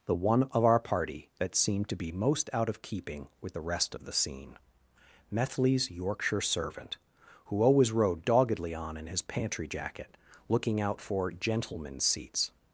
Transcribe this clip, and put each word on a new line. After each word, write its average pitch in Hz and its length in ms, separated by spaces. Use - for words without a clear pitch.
The 92 100
one 107 360
of 117 120
our 117 160
party 78 580
that 95 180
seemed 101 340
to - 60
be 85 160
most 107 420
out 113 160
of - 120
keeping 76 460
with - 160
the 82 100
rest 85 340
of - 120
the - 80
scene 67 460
Methley's 127 600
Yorkshire 95 500
servant, - 560
who 104 160
always 131 300
rode 95 320
doggedly 113 500
on 80 220
in 78 100
his 92 160
pantry - 440
jacket, 76 500
looking 113 320
out 101 200
for 95 300
"gentlemen's 87 760
seats." - 460